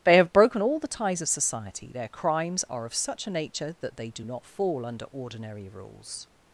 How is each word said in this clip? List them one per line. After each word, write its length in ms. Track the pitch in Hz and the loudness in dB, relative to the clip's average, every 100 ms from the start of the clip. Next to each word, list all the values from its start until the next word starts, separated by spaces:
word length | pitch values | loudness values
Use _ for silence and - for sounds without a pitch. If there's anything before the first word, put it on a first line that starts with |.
They 140 | - 175 | 10 8
have 160 | 175 | 8
broken 300 | 196 233 220 | 8 6 6
all 160 | 214 311 | 0 0
the 80 | 302 | -4
ties 340 | - 208 180 | -2 -2 -2
of 80 | 165 | -2
society; 600 | - - 117 101 - - | 0 0 -2 -10 -14 -10
their 160 | 123 113 | -8 -8
crimes 580 | - 165 160 170 180 - | -2 0 2 0 -4 -4
are 180 | 123 113 | -6 -4
of 80 | |
such 320 | - - - - | -4 -4 -6 -4
a 40 | |
nature 440 | 180 143 - 151 165 | -4 -4 -6 -8 -6
that 160 | 123 - | -10 -8
they 120 | 113 | -10
do 140 | 113 | -10
not 240 | 110 123 - | -10 -10 -10
fall 400 | - 190 139 120 | -2 0 0 -6
under 180 | 117 - | -8 -10
ordinary 640 | 139 123 113 110 104 95 | -10 -10 -10 -12 -12 -14
rules. 600 | 98 107 101 104 - - _ _ | -14 -16 -18 -14 -14 -14 _ _